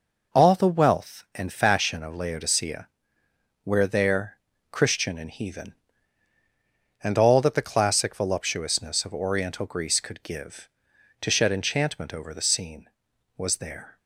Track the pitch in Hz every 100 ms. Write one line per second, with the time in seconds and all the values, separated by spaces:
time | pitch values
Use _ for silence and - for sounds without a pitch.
0 | _ _ _ 131 170 185 190 165 143 82
1 | - - _ - 92 - 110 98 - 85
2 | 78 85 87 82 82 - 85 - - _
3 | _ _ _ _ _ _ - 101 98 104
4 | 98 95 101 _ _ _ _ - 139 -
5 | - 82 80 - 101 87 - _ _ _
6 | _ _ _ _ _ _ _ _ _ _
7 | 107 104 117 127 143 143 - 113 104 -
8 | 107 - 98 92 - 90 80 - 80 -
9 | 101 87 95 98 92 - 98 90 80 -
10 | - - - 80 - - - _ _ _
11 | _ _ - - 107 98 - 139 147 -
12 | 78 82 78 78 - - 85 76 _ _
13 | _ _ _ - 92 - 85 71 - _